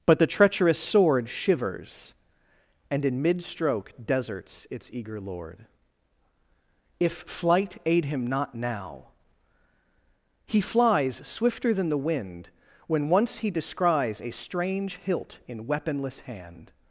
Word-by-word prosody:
But 165 -2 +7
the 165 - +6
treacherous 190 -5 +5
sword 160 - +4
shivers, - - -2 0.8
and 140 0 -1
in 130 -1 0
mid 175 +3 +2
stroke 145 - -2
deserts 115 -5 -4
its - - -10
eager 110 -3 -8
lord. 90 -5 -11 1.3
If 170 -1 +2
flight 180 +3 0
aid 170 0 +3
him 140 -4 -3
not 135 +2 -2
now! 105 - -6 1.4
He 215 -2 +3
flies 200 - +2
swifter 235 0 0
than 190 -5 -1
the 150 - +1
wind, 110 - -4 0.4
when 150 -2 0
once 205 +7 +3
he 220 - -2
descries 160 - 0
a 120 - -7
strange 190 +5 -4
hilt 185 -2 -4
in 115 -3 -10
weaponless 140 -2 -3
hand. 90 -10 -14
150 Hz, 125 wpm, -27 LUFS, 120-180 Hz, 1.4 s, But